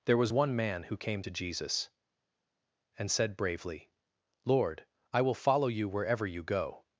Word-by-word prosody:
There 120 - +6
was 120 -2 +3
one 135 +1 +3
man 100 -7 -1
who 105 - -6
came 105 -1 -4
to - - -8
Jesus, 90 -2 -2 1.1
and 100 -1 -3
said 105 -1 +2
bravely, 90 -5 -4 0.5
"Lord, 130 -11 +2 0.3
I 120 - +4
will 130 -1 +3
follow 135 +4 +4
you 110 -3 -1
wherever 105 +2 0
you 85 -2 -8
go!" - - -3
110 Hz, 165 wpm, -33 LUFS, 95-120 Hz, 1.1 s, There